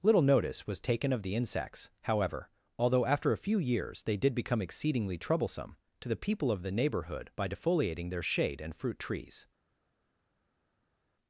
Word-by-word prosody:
Little 210 -5 +7
notice 140 -1 +4
was 100 -4 -3
taken 120 +5 +1
of 125 - -1
the 95 0 -3
insects, 120 -2 -1
however, 105 -5 -1 0.3
although 125 0 +4
after 145 +4 +3
a - - -6
few 210 +1 +2
years 125 - -1
they 105 -2 -1
did 135 +6 +3
become 120 -1 0
exceedingly 100 - +1
troublesome - - -1 0.2
to - - -8
the - - +2
people 200 - 0
of 95 -5 -2
the 95 - -4
neighborhood 125 +9 -1
by 100 - -1
defoliating 95 - 0
their 90 -1 -4
shade 70 - +1
and 80 +1 -7
fruit - - -4
trees. - - -5
120 Hz, 165 wpm, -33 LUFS, 95-140 Hz, 0.3 s, Little